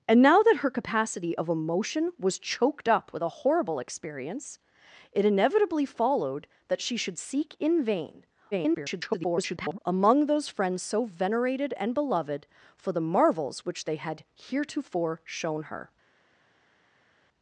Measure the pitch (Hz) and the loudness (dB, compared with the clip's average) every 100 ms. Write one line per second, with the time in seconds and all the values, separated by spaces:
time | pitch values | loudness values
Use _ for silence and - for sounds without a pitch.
0 | - 233 269 359 440 320 277 254 - 226 | 6 8 8 8 6 4 0 -2 -2 -2
1 | 220 202 170 - 165 160 156 170 220 311 | -2 -4 -4 -2 0 0 0 -2 -2 -2
2 | 339 - 190 - - - 254 - - 208 | -2 0 -2 -2 -8 0 0 0 0 0
3 | - - 165 - 262 330 202 147 123 - | 0 -6 -6 -2 0 0 0 -4 -6 -12
4 | 160 143 135 247 - - _ _ - - | -12 -10 -8 -10 -12 -20 _ _ -20 -20
5 | - - 208 196 233 415 392 320 277 - | -4 2 4 4 4 4 2 0 -2 0
6 | 240 269 143 139 - _ _ 185 - 226 | 0 2 -2 -6 -12 _ _ -4 -2 -6
7 | - 170 - 269 320 - 302 339 220 190 | -6 -8 -6 -4 -4 -2 0 2 0 -2
8 | 143 - _ _ _ 196 294 330 143 180 | -4 -12 _ _ _ -2 0 -2 -4 -8
9 | - 196 165 175 - 170 - 175 - 185 | -4 -4 0 -2 -2 -6 -8 -6 -2 4
10 | 202 277 285 294 285 - 190 185 - 220 | 6 6 4 0 -2 -2 -2 -2 -2 -2
11 | 240 170 190 226 254 262 285 - 214 247 | -4 -2 -2 0 -2 -2 -4 -4 -4 -2
12 | 294 180 147 143 - _ - _ - 170 | 0 -2 -2 -6 -8 _ -20 _ -4 -2
13 | 160 185 320 180 143 - - 175 - 156 | 0 4 4 2 -4 -6 -8 -6 -6 -4
14 | 165 156 - _ - 269 294 302 - 175 | -6 -10 -14 _ -6 -4 -4 -6 -4 -4
15 | 165 160 - - 165 156 151 82 - _ | -2 -4 -10 -8 -6 -6 -8 -12 -14 _
16 | _ _ _ _ _ _ _ _ _ _ | _ _ _ _ _ _ _ _ _ _
17 | _ _ _ _ | _ _ _ _